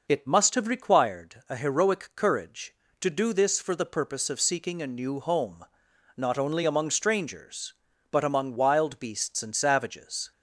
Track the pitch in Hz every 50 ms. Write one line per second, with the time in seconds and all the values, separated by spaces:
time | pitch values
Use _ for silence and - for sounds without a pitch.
0 | _ - 147 135 _ 131 151 208 202 - - 262 208 220 254 - - - 196 160
1 | 131 107 92 87 85 82 - - _ _ 139 117 135 143 131 147 185 196 185 190
2 | - - _ - - 202 151 107 85 82 _ - - - _ _ _ _ _ _
3 | - 185 151 156 220 233 214 185 196 190 - - - - 180 160 170 - - 165
4 | 139 - 139 131 - - 135 - - - 180 170 - 180 175 170 151 131 123 120
5 | 127 131 139 139 - 160 175 165 127 98 85 85 85 _ _ _ _ _ _ _
6 | _ _ _ - 131 123 127 139 139 143 156 170 170 156 147 151 156 151 - -
7 | - 208 220 208 170 120 95 80 - - - - - - - _ _ _ _ _
8 | _ _ - 147 147 147 143 135 135 135 120 110 131 135 143 156 160 151 - _
9 | 135 113 104 - - - - - 117 110 110 - - 143 139 135 120 107 - -
10 | - _ - - - - _ _